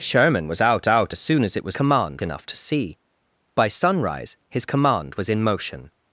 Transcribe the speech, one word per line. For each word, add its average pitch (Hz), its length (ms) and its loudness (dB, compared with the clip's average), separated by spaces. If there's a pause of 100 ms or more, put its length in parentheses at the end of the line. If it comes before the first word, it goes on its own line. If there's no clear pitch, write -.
Sherman 127 460 2
was 85 140 -2
out 113 260 2
out 110 260 2
as - 80 -8
soon 156 240 2
as 101 120 -2
it - 100 -4
was 95 120 -6
command 120 500 0
enough 80 240 -6
to - 100 -10
see, 131 400 -4 (600)
by 110 120 4
sunrise 101 680 -2 (100)
his - 180 -6
command 123 500 0
was 98 120 -4
in 110 140 0
motion. 87 480 -2 (220)